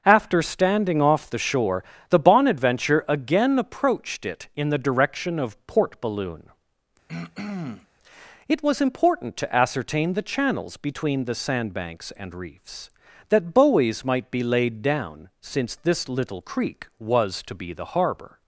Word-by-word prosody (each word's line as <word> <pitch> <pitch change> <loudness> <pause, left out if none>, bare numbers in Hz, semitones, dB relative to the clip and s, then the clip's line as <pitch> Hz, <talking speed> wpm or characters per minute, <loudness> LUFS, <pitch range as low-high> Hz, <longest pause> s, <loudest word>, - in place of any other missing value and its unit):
After 200 -4 +7
standing 185 0 +1
off 150 +1 +3
the 120 - -4
shore 100 -4 0 0.3
the 175 -2 +6
Bonadventure 150 - +5
again 180 - +2
approached 275 +3 -2
it - - -8
in 145 0 -2
the 145 0 +1
direction 140 +6 0
of 115 -6 -7
Port - - 0
Balloon. 100 -8 -7 2.0
It 310 0 0
was 290 -1 +1
important 315 +5 +1
to - - -5
ascertain 135 +7 +1
the 210 +2 -3
channels 275 -2 -2
between 145 -1 -3
the 120 -1 -4
sandbanks 105 - -5
and 95 -3 -13
reefs, 90 -4 -13 0.4
that 205 -6 +2
buoys 255 - +5
might 130 -1 -2
be 125 -1 -3
laid 120 -2 0
down, 100 - -3
since 130 -5 -5
this 170 -2 -1
little 125 -8 -5
creek - - -6
was 110 -5 0
to - - -12
be 85 -2 -10
the - - -12
harbour. - - -2
135 Hz, 140 wpm, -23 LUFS, 115-180 Hz, 2.0 s, After